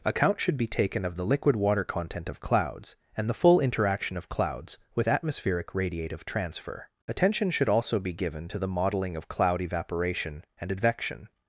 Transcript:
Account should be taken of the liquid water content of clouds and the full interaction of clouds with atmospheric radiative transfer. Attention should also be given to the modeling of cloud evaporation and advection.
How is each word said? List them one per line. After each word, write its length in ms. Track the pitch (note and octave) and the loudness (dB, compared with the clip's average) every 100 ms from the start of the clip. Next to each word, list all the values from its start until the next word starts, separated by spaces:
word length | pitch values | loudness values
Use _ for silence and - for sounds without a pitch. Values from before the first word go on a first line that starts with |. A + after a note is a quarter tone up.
Account 340 | - - D3+ G#3 | -2 2 2 2
should 180 | - C#3 | 0 0
be 100 | A#2 | 0
taken 380 | - G2+ A2 | 2 2 0
of 100 | F#2 | -2
the 100 | E2+ | -2
liquid 300 | F2+ C#3 D3 | 0 2 4
water 280 | A#2 G2+ G#2 | 4 4 2
content 460 | F#2 F2 E2 E2+ E2 | 0 -4 -4 -6 -6
of 100 | C#2+ | -8
clouds 560 | - A#2 D#2 G1+ - - _ - | 2 2 2 -6 -14 -16 _ -4
and 120 | A2 | -4
the 40 | |
full 260 | - F3 F3 | 4 6 6
interaction 580 | C3+ A#2 G2+ G2 - F2+ | 4 2 0 0 -2 -6
of 120 | - | -4
clouds 480 | - F2 B1+ - - _ | 0 0 -2 -10 -14 _
with 120 | - A2+ | -2 0
atmospheric 640 | B2+ D#3+ - - F2 - | 0 -2 -2 0 -2 -2
radiative 540 | F#2+ F#2+ E2 D#2+ D#2+ | -2 0 -2 -6 -8
transfer. 640 | - A2 F2 - - G1+ - _ - | -4 -4 -4 -6 -10 -12 -14 _ -8
Attention 440 | - F#3+ G#3+ F#3+ | 2 2 2 0
should 180 | - A#2 | 2 4
also 300 | G#2+ - G#2+ | 4 4 0
be 140 | F#2 | -2
given 340 | E2+ F2 D2+ E2+ | -2 -4 -4 -8
to 120 | G2 | -4
the 80 | F#2+ | -2
modeling 480 | F2+ F#2+ G2 F#2 | 0 0 0 -2
of 120 | D#2+ - | -4 -6
cloud 340 | - F#2 F2+ | 2 2 2
evaporation 840 | F2 F2 E2 E2+ F2 F2+ - D2+ _ _ | -2 -4 -2 -2 0 -2 -6 -10 _ _
and 120 | F#2 | -6
advection. 580 | G2 A2+ - - - - _ | 0 0 0 -8 -10 -14 _